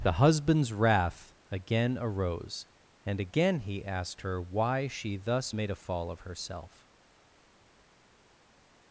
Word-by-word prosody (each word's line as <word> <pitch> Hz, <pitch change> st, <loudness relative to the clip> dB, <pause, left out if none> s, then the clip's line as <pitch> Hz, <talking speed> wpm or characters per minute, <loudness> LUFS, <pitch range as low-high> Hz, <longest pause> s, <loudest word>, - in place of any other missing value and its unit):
The -, -, +4 dB
husband's 150 Hz, -3 st, +6 dB
wrath 105 Hz, -5 st, +3 dB, 0.2 s
again 115 Hz, +6 st, +1 dB
arose, 95 Hz, -7 st, -3 dB, 0.4 s
and 100 Hz, 0 st, -2 dB
again 160 Hz, -, +3 dB
he 100 Hz, -4 st, -7 dB
asked 90 Hz, -2 st, -5 dB
her 95 Hz, -1 st, -4 dB
why 115 Hz, +9 st, 0 dB
she 110 Hz, -5 st, -5 dB
thus 120 Hz, +3 st, -1 dB
made 105 Hz, -1 st, -2 dB
a 100 Hz, -, -3 dB
fall 85 Hz, -3 st, -5 dB
of 85 Hz, -, -10 dB
herself. 90 Hz, -2 st, -10 dB
100 Hz, 120 wpm, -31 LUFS, 95-120 Hz, 0.4 s, husband's